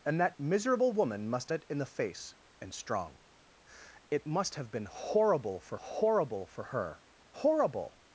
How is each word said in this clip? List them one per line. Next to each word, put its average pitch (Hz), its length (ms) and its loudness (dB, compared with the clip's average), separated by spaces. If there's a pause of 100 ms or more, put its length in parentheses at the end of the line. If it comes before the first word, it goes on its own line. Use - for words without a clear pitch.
And 156 160 2
that 175 200 2
miserable 214 540 2
woman 110 360 0
must 123 220 -2
it 160 160 -2
in 143 100 -2
the 139 80 -2
face, - 500 -6 (240)
and 92 120 -12
strong. 90 460 -6 (880)
It 147 180 -2
must 175 280 -2
have 127 160 -8
been 107 160 -4
horrible 147 720 2
for - 200 -10
horrible 156 720 0
for - 200 -10
her. 92 420 -4 (260)
Horrible! 247 720 2 (120)